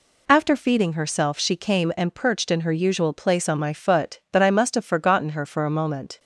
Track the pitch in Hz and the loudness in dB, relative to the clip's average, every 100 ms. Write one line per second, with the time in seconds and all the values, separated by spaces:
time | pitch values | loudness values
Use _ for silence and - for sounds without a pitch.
0 | _ _ - 285 - 285 - 240 175 160 | _ _ 2 2 4 0 2 0 0 -2
1 | 151 - 147 147 - 180 - 190 165 - | -4 -2 -2 -2 -4 -4 0 0 0 0
2 | 175 - 254 208 - 170 165 160 185 185 | -4 -2 -2 -2 -2 -2 0 0 0 0
3 | 160 - - 175 175 151 151 151 - 170 | -2 0 0 0 0 -2 -4 -4 0 0
4 | - - _ 190 196 196 247 240 - 165 | 0 -12 _ 2 4 2 0 -2 -2 0
5 | 180 190 151 151 143 - 151 156 156 139 | 2 0 0 -6 -6 -4 -2 -2 -2 -6
6 | - - | -10 -18